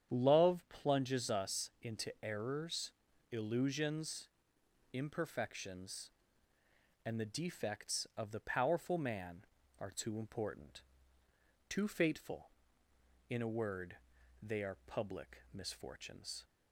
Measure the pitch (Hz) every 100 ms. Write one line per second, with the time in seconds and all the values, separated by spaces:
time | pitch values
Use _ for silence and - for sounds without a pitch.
0 | _ 127 127 156 175 180 - - 143 139
1 | 127 131 120 104 95 - - _ 120 107
2 | - - 107 107 117 143 165 - - _
3 | _ _ _ 117 107 117 135 139 151 156
4 | 156 - - _ _ _ _ _ _ 127
5 | 147 - 160 - 107 - 98 92 92 -
6 | - _ _ _ _ _ _ _ _ _
7 | 117 113 110 143 175 - 107 104 - -
8 | - - 107 107 - 135 127 170 - 180
9 | 135 104 90 87 - _ _ - 101 -
10 | 117 107 110 - 104 69 71 - - -
11 | - _ _ _ _ _ _ - 208 -
12 | 160 151 - 76 - _ _ _ _ _
13 | - - _ 120 113 113 107 92 90 -
14 | - - - - 107 107 98 95 - -
15 | 104 92 71 - - 101 92 - 65 65
16 | - - - - - _ _